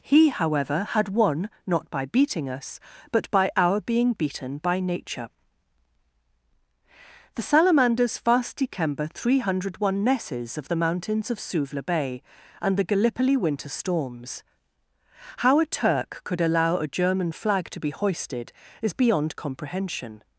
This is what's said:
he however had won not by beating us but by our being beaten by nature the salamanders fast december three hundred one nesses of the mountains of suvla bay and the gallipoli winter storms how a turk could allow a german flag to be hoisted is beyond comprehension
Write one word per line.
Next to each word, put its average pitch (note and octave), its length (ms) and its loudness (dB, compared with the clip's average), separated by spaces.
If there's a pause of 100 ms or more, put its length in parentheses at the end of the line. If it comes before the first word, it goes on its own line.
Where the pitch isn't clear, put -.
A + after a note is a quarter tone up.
he D#4 280 6
however D#3 560 0
had G#3+ 240 0
won F#3+ 400 2 (180)
not F3 240 -2
by C3+ 140 -4
beating D#3+ 440 0
us C3 300 -10 (320)
but F#3+ 180 0
by F#3+ 260 2
our F#3 240 4
being A#3+ 340 0
beaten C#3+ 440 -4
by F3 220 0
nature F3 500 -4 (2000)
the A#3 60 -4
salamanders C4 760 4
fast A#3+ 400 0
december D3+ 500 -2
three B3+ 320 0
hundred F#3 400 -2
one G3 240 0
nesses D3 540 -2
of D3 100 -8
the F3 80 -2
mountains F3+ 560 -2
of A3+ 80 -4
suvla C#3+ 420 -4
bay C#3 400 -2 (380)
and F#3+ 160 0
the F#3+ 80 2
gallipoli A#3 540 2
winter E3+ 320 -2
storms C3 760 -4 (920)
how C4+ 240 4
a D#4+ 40 2
turk - 600 -2
could F3 160 -2
allow E3 380 2
a D3 100 -2
german F3+ 420 0
flag G3 400 -2
to E3 100 -12
be D3 120 -4
hoisted C#3+ 600 -4 (300)
is G#3 120 -2
beyond E3+ 420 2
comprehension C#3 880 -8 (140)